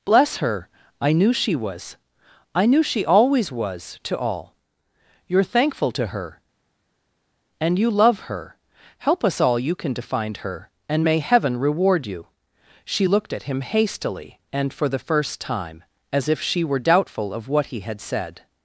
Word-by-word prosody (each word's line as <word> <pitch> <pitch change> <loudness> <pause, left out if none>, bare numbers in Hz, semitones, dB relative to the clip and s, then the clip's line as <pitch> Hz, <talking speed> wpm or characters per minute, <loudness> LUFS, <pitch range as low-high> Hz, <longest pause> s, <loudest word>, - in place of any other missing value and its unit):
Bless 245 +8 +5
her, - - -2 0.3
I 145 +2 +3
knew 190 +8 +5
she 225 -7 +1
was! 105 - -7 0.6
I 185 +3 +4
knew 265 +7 +6
she 235 -9 -1
always 225 - +5
was, 95 -8 -6
to - - -3
all. - - -5 0.7
You're 185 +2 +4
thankful 245 - +1
to - - -2
her, - - -9 1.2
and 165 +3 +1
you 230 +4 +2
love 215 +1 +4
her. - - -8 0.4
Help 310 -2 +1
us 195 - +1
all 120 -1 +4
you 150 +8 -1
can 150 -7 -4
to - - -5
find 110 -3 -4
her, - - -9 0.2
and 155 +1 +1
may 160 0 +3
Heaven 150 - +3
reward 150 - +2
you!' 90 -4 -9 0.6
She 190 -2 +1
looked 205 +3 +1
at - - -5
him 135 -1 -3
hastily, 220 - -2
and 140 -1 -2
for 145 -3 -1
the 135 - -1
first 150 -1 -1
time, 90 -9 -6 0.3
as 140 +1 0
if 155 - +2
she 175 - 0
were 140 -4 0
doubtful 125 - +2
of 115 +2 -8
what 150 0 +2
he 115 -5 -8
had 105 +1 -8
said. - - -6
155 Hz, 175 wpm, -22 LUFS, 125-205 Hz, 1.2 s, knew